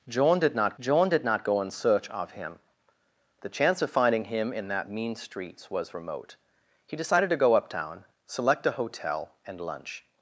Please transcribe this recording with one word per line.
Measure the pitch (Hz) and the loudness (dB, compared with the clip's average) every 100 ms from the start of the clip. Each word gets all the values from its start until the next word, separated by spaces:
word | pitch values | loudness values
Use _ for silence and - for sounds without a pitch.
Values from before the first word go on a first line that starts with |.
| - | -4
John | 117 143 180 | 2 4 6
did | 160 | 2
not | 117 104 - | 2 0 0
john | 123 147 190 | 2 4 4
did | 165 | 2
not | 127 110 | 2 0
go | - 101 | 2 0
in | 98 | 0
search | - 117 101 - | 0 4 4 2
of | 101 87 | -8 -8
him. | 104 82 85 _ _ _ _ _ _ _ _ | -8 -12 -12 _ _ _ _ _ _ _ _
The | 101 | -12
chance | - 151 185 | 0 0 2
of | 151 | 0
finding | - 123 110 | 2 4 2
him | 101 113 110 | -2 -2 -2
in | 113 98 | -4 -4
that | 98 101 | -6 -4
mean | 104 113 | -6 -6
streets | 113 - 101 90 - - | -8 -10 -10 -10 -14 -6
was | 95 82 | -6 -6
remote. | 87 82 73 - - _ _ _ _ | -10 -8 -10 -10 -20 _ _ _ _
He | _ | _
decided | 156 160 180 190 | -8 2 2 4
to | 156 | 4
go | 131 | 6
uptown, | 113 - 85 78 87 - _ _ | 4 2 -8 -6 -10 -18 _ _
select | - 123 147 156 | -2 0 2 -2
a | |
hotel, | 131 113 - 80 78 80 _ - | -4 -8 -6 -4 -4 -6 _ -16
and | 90 | -10
lunch. | 85 71 - - _ _ | -8 -8 -12 -16 _ _